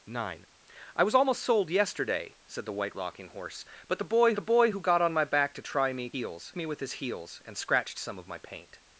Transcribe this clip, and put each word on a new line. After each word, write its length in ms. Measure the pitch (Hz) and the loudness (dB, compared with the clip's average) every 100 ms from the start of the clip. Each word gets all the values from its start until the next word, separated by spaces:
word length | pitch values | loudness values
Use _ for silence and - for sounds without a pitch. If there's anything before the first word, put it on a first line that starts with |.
| - | -8
Nine 400 | 120 104 82 87 _ - - - | -6 -4 -6 -16 _ -20 -20 -8
"I 80 | - | 2
was 100 | 196 | 4
almost 300 | 254 277 247 | 6 4 2
sold 260 | - 226 165 | 2 2 4
yesterday," 640 | 185 202 - 120 87 85 - - | 2 0 -2 -2 -2 -4 -14 -12
said 180 | - | -8
the 80 | 107 | -6
White 220 | 101 101 | -2 -2
Rocking 320 | 95 90 - 92 | -2 -6 -8 -14
Horse. 380 | 101 90 - - - - | -10 -10 -10 -16 -20 -6
"But 120 | - | -4
the 140 | 170 | 2
boy 200 | 226 233 202 | 4 6 4
the 140 | 180 | 2
boy 200 | 240 233 | 4 4
who 120 | 196 | 2
got 200 | 180 175 | 2 4
on 100 | 170 | 4
my 140 | 160 | 2
back 300 | 147 147 143 | 2 2 0
to 80 | - | -2
try 300 | - 143 135 | -4 0 0
me 180 | 127 123 | 0 -6
heels 420 | - 107 85 - 180 | -4 -6 -6 -10 -6
me 80 | |
with 160 | 160 147 | -6 -4
his 180 | 127 - | -6 -6
heels 420 | 131 98 82 - | -6 -6 -8 -14
and 120 | - 101 | -12 -10
scratched 400 | - 131 - - | 0 0 0 -10
some 220 | - 98 | -8 -10
of 80 | 90 | -10
my 120 | 85 | -12
paint. 420 | - 87 85 - _ | -10 -16 -16 -20 _